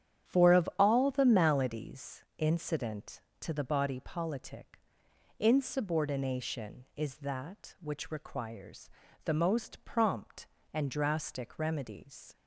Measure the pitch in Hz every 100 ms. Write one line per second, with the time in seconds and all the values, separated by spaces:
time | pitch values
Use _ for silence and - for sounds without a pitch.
0 | _ _ _ 180 175 180 165 - 202 240
1 | 277 269 262 208 160 143 131 113 110 131
2 | - - _ - 156 170 - 156 113 104
3 | - - _ _ - 147 131 143 139 127
4 | - 175 165 139 - 110 - - _ _
5 | _ _ _ _ 214 269 - - 190 160
6 | 147 139 135 127 - - 107 110 131 -
7 | 147 - 139 131 147 202 - - 151 147
8 | - 151 - 135 113 110 92 - - -
9 | - _ - 156 170 226 - - - -
10 | 214 117 - - - _ _ 156 143 147
11 | 147 156 - - 120 - 156 160 123 98
12 | 139 - - -